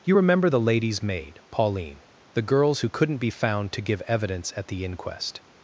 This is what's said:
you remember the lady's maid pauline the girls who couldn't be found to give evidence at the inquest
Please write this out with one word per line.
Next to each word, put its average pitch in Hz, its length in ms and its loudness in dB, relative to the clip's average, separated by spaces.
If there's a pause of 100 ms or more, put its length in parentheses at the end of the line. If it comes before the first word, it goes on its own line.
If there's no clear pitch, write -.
you 185 120 4
remember 185 360 6
the 135 140 4
lady's 113 420 2
maid 85 380 -6 (100)
pauline 92 520 -2 (320)
the 117 80 0
girls 139 380 2
who 120 100 0
couldn't 151 300 0
be 117 120 0
found 104 420 -2
to - 80 -6
give 101 280 -2
evidence 101 480 -2
at 101 120 -8
the 92 160 -6
inquest - 560 -10 (220)